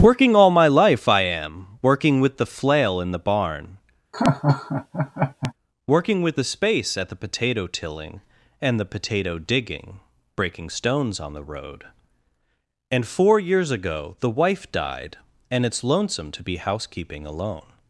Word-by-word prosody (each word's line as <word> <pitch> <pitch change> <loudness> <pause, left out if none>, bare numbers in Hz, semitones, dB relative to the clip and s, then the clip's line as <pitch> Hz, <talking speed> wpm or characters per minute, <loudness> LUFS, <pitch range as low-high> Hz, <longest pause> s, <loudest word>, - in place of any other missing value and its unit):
Working 245 +1 +7
all 200 -2 +10
my 170 -2 +7
life 150 -4 +5
I 100 - +6
am, 90 +3 -4
working 140 +1 +4
with 135 0 +1
the - - -1
flail 135 -10 +1
in 90 0 -5
the 90 -1 -7
barn, 95 -4 -2 2.1
working 175 - +2
with 160 -4 -1
the 135 - 0
space 200 - 0
at 95 -1 -4
the - - -13
potato 110 -1 -3
tilling 80 +8 -9 0.4
and 130 -5 0
the 100 -3 -5
potato 100 -5 -4
digging, 100 -1 -4 0.3
breaking 85 -1 -4
stones 120 - -2
on 75 -1 -10
the 75 -1 -14
road. 75 0 -14 1.1
And 125 -3 0
four 210 - +4
years 185 -5 0
ago 90 -5 -6
the 125 - -1
wife 175 - 0
died, - - -6 0.3
and 125 0 0
it's 120 0 -3
lonesome 150 - -1
to - - -11
be 90 -2 -6
housekeeping 90 -5 -7
alone. 90 +8 -9
110 Hz, 150 wpm, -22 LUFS, 90-145 Hz, 2.1 s, all